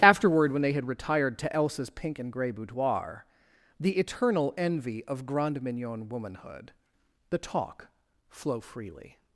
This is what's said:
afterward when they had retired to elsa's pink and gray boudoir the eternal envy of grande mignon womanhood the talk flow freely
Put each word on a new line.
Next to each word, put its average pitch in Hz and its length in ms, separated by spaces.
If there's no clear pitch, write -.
afterward 170 500
when 143 120
they 143 100
had 135 140
retired 135 520
to - 140
elsa's 151 380
pink 156 260
and 123 160
gray 127 160
boudoir 107 760
the 185 200
eternal 185 580
envy 151 480
of 131 220
grande 143 340
mignon 120 480
womanhood 101 640
the 175 80
talk - 520
flow 127 320
freely 98 580